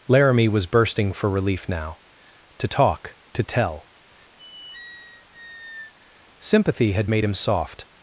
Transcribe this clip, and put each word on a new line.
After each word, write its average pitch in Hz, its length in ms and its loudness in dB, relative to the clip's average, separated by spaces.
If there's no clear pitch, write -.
Laramie 127 420 6
was 104 160 2
bursting 107 480 2
for - 160 -2
relief 98 400 -2
now 78 300 -6
to - 100 -4
talk, - 500 -2
to 117 100 -4
tell. 87 460 -4
Sympathy 127 540 2
had 101 180 0
made 110 160 2
him 104 120 -2
soft. 92 500 -2